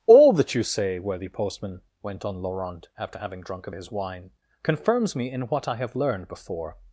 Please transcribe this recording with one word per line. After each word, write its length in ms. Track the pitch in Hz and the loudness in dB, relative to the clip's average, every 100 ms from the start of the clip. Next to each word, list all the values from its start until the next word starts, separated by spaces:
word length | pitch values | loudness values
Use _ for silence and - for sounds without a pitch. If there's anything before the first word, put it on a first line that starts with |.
"All 280 | - 240 294 | 12 10 10
that 200 | 175 127 | 6 2
you 100 | 123 | 0
say, 360 | 107 - 98 92 | -2 -2 -2 -2
worthy 300 | 98 92 92 | -4 -6 -6
postman," 520 | - 101 - 101 92 _ _ | -6 -6 -6 -10 -12 _ _
went 240 | 104 90 | -12 -8
on 160 | 104 92 | -8 -6
Laurent, 480 | 92 95 92 85 - - | -6 -6 -8 -10 -18 -10
after 220 | 101 92 | -10 -8
having 220 | 101 92 | -10 -10
drunk 260 | 90 92 101 | -10 -10 -10
of 60 | |
his 200 | 95 85 | -12 -10
wine, 400 | 104 95 90 92 _ _ _ | -8 -8 -10 -18 _ _ _
"confirms 520 | - 156 - 240 214 | -4 0 0 2 0
me 160 | 135 127 | -2 -6
in 120 | 131 123 | -6 -4
what 200 | - - | -4 -4
I 80 | 117 | -6
have 180 | 123 | -6
learned 340 | 127 139 98 87 | -4 -2 -4 -8
before. 500 | - - 85 80 - - | -16 -10 -8 -8 -14 -20